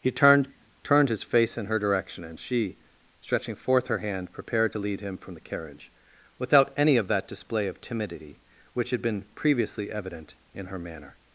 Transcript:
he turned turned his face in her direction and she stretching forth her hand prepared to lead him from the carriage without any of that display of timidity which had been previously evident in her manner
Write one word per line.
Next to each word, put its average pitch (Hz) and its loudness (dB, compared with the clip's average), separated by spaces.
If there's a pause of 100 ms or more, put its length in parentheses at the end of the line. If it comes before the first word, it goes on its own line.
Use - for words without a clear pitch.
he 131 2
turned 139 6 (340)
turned 143 4
his 107 -2
face 117 2
in 104 -4
her 107 -2
direction 98 0
and 80 -12
she 113 -2 (420)
stretching 113 -4
forth 131 2
her 107 0
hand 95 -4
prepared 113 -2
to 107 -6
lead 101 -4
him 98 -6
from - -14
the 82 -14
carriage 80 -10 (480)
without 139 4
any 147 4
of 98 0
that 101 0
display 107 -4
of 90 -6
timidity 87 -8 (320)
which 123 -2
had 117 0
been 104 -2 (120)
previously 113 0
evident 87 -8 (180)
in 95 -8
her 92 -8
manner 82 -10 (180)